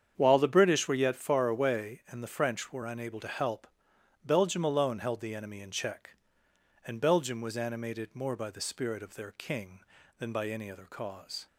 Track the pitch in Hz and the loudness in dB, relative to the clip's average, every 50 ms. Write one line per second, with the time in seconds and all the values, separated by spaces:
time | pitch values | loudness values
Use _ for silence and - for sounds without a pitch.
0 | _ _ _ - 143 131 135 139 147 139 135 180 196 185 160 143 - - 139 131 | _ _ _ 4 8 8 8 8 6 6 8 8 8 8 6 2 2 0 2 2
1 | 131 131 127 - - - 147 135 127 120 113 113 139 135 123 110 107 104 120 - | 2 2 0 -2 0 0 2 2 4 2 2 2 2 2 2 0 -2 -6 -12 -14
2 | _ - 123 120 117 - - - 151 131 113 - - - - 131 117 117 120 117 | _ -14 -12 -10 -10 -10 -2 0 0 0 0 -4 -10 -10 -8 -8 -8 -8 -8 -8
3 | 117 117 110 110 110 110 - - 143 123 110 - - _ _ _ _ _ _ _ | -8 -8 -8 -8 -8 -8 -4 -2 -2 -2 -2 -4 -12 _ _ _ _ _ _ _
4 | _ _ _ _ _ 127 147 175 202 180 - 180 165 151 143 143 143 131 117 101 | _ _ _ _ _ 2 4 4 4 2 0 0 0 2 2 2 2 2 0 -2
5 | 104 123 120 110 117 110 110 107 104 104 104 101 101 98 92 - - 113 - - | -4 -4 -4 -4 -4 -6 -6 -6 -8 -10 -10 -12 -12 -8 -6 -4 -4 -4 -6 -8
6 | _ - _ _ _ _ _ _ _ _ _ _ _ _ _ _ _ - 117 113 | _ -20 _ _ _ _ _ _ _ _ _ _ _ _ _ _ _ -10 -4 0
7 | 139 156 175 175 135 123 123 113 117 113 110 120 117 117 117 117 117 117 113 113 | 4 4 4 4 2 -2 -6 -6 -6 -6 -4 -4 -4 -4 -4 -6 -6 -6 -6 -6
8 | 110 - _ 127 131 135 123 107 110 107 95 101 - - - - 131 117 110 104 | -8 -10 _ -6 -4 -4 -4 -4 -6 -8 -6 -8 -8 -8 -4 -4 -4 -4 -4 -6
9 | 104 95 - - 107 101 _ - - - 156 117 98 92 92 95 _ _ - - | -8 -12 -12 -12 -12 -12 _ -14 -8 -6 -6 -6 -6 -12 -16 -20 _ _ -20 -20
10 | - _ _ _ 123 117 110 110 107 107 110 113 107 101 95 92 95 92 - - | -20 _ _ _ -8 -4 -4 -4 -4 -2 -4 -6 -8 -10 -12 -14 -16 -16 -10 -8
11 | 120 101 95 92 95 - - - - _ _ | -8 -8 -8 -12 -14 -12 -12 -12 -12 _ _